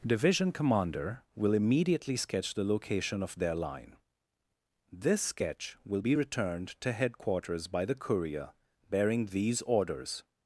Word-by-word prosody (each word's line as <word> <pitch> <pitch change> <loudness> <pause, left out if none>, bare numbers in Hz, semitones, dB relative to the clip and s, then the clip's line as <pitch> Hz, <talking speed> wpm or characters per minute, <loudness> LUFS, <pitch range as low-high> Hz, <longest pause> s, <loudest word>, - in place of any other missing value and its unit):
Division 170 - +4
commander 115 - 0
will 105 0 +2
immediately 135 +7 +3
sketch 95 -6 -1
the 105 - 0
location 105 -1 0
of 95 - -5
their 85 - 0
line. 85 -1 -7 0.9
This - - +2
sketch - - -3
will 100 -1 -1
be 120 +8 +3
returned 90 -11 0
to 125 - 0
headquarters 95 -8 -2
by 90 0 -2
the 135 - 0
courier 75 - -2 0.4
bearing 105 +3 +2
these 105 +4 0
orders. - - 0
105 Hz, 130 wpm, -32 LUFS, 95-125 Hz, 0.9 s, Division